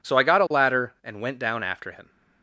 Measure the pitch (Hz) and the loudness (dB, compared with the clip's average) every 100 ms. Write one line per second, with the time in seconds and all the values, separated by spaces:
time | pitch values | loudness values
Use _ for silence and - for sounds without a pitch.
0 | - 131 131 185 185 147 135 127 120 _ | 2 2 4 4 2 2 2 2 -4 _
1 | - 104 117 127 117 113 92 92 95 - | -18 -10 -10 -6 -6 -4 -6 -8 -12 -16
2 | - _ _ _ | -20 _ _ _